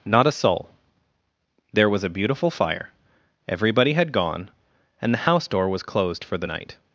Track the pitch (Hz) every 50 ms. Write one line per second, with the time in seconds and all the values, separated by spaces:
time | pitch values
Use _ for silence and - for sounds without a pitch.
0 | _ 101 107 117 131 151 - - - 107 87 82 - - _ _ _ _ _ _
1 | _ _ _ _ _ _ _ _ _ _ _ _ _ _ - 107 107 107 101 98
2 | 101 90 85 95 98 110 139 - 175 170 - - 101 80 80 - - - _ _
3 | _ _ _ _ _ _ _ _ _ - 92 87 107 110 110 127 127 143 151 170
4 | 175 156 127 104 87 82 80 82 92 - _ _ _ _ _ _ _ _ _ _
5 | - 117 117 - - 165 170 170 - - - 95 95 95 95 92 - - - 107
6 | 95 90 87 - - - 98 87 85 80 78 - - - - _ _ _